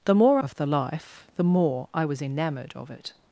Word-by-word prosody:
The 195 - +5
more 255 +6 +7
of - - -9
the 150 - -3
life, 145 +2 -4
the 180 - 0
more 165 -8 +1
I 160 - 0
was 145 -3 -5
enamoured 145 0 -5
of - - -14
it. - - -13
155 Hz, 215 wpm, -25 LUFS, 140-180 Hz, -, more